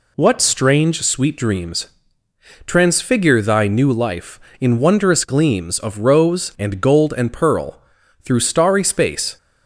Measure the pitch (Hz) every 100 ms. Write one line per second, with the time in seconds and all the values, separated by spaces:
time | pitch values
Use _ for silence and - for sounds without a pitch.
0 | _ - 175 - - - 131 143 160 165
1 | - - 143 151 117 95 85 85 - _
2 | _ _ _ _ _ - - 175 175 170
3 | - 247 170 120 104 107 104 107 139 117
4 | 117 87 - - - - 127 120 147 208
5 | 196 160 - 135 160 98 85 - 110 104
6 | 117 147 165 180 - - 104 98 131 147
7 | 151 - 120 - 160 98 69 - _ _
8 | _ _ - 120 - - 175 196 180 -
9 | 98 71 - - _ _